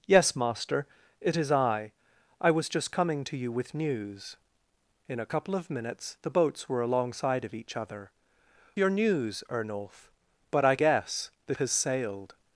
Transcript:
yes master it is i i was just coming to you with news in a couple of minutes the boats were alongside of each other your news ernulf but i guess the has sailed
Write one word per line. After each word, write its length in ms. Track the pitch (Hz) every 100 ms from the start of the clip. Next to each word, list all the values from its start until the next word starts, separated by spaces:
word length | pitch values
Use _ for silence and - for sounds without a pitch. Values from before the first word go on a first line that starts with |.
| -
yes 280 | 190 -
master 520 | 131 120 113 - 139 139 _ _ _
it 180 | - 165
is 140 | 139
i 400 | 143 127 107 107 _ _ _ _ _
i 100 | 170
was 200 | 160 151
just 220 | 165 -
coming 320 | - 175 147
to 120 | 135 135
you 140 | 123
with 240 | 117 120
news 600 | 147 156 120 101 98 - - _ _ _ _ _ _ -
in 120 | 123
a 80 | 110
couple 280 | 156 -
of 160 | 190 165
minutes 460 | 135 117 - - -
the 80 | 156
boats 400 | 160 156 - -
were 100 | 127
alongside 640 | 120 123 123 120 139 131
of 100 | 117
each 220 | 113 - 120
other 340 | 110 104 98 _ _ _ _ _ _ -
your 140 | 190
news 520 | 196 220 170 113 98 -
ernulf 600 | 120 107 104 101 - - _ _ _ _
but 140 | 143 135
i 100 |
guess 560 | 135 151 127 - - - _ -
the 100 | 139
has 140 | 131
sailed 640 | - 143 131 113 98 98 - _